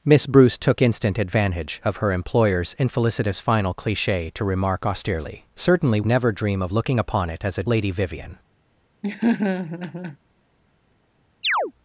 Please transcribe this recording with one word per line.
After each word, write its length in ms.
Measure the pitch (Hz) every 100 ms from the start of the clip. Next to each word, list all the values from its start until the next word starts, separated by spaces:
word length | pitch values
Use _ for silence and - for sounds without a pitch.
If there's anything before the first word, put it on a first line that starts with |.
Miss 220 | 143 143
Bruce 320 | - 135 127 -
took 240 | - 127
instant 380 | 143 - 110 95
advantage 600 | 95 117 101 85 76 -
of 120 | 110 -
her 140 | 104
employer's 640 | 92 - 120 107 90 87 -
infelicitous 600 | 127 - 117 - 104 95
final 360 | - 113 95
cliché 580 | - 113 101 - 92 80
to 100 | -
remark 400 | 101 95 95 92
austerely: 640 | 104 92 - 82 71 - _
"Certainly 460 | - - 180 139 107 104
never 280 | 123 120
dream 280 | 98 107 98
of 120 | 90
looking 260 | 104 - 123
upon 320 | - 104 87
it 160 | 82
as 140 | 101 -
a 40 | 101
Lady 240 | 113 101
Vivian. 480 | 87 90 78 71 - _ _ _ _ _ _ 202 202 233 196 202 185 165 170 175 165 180 139 _ _ _ _ _ _ _ _ _ _ _ _ - - 440 _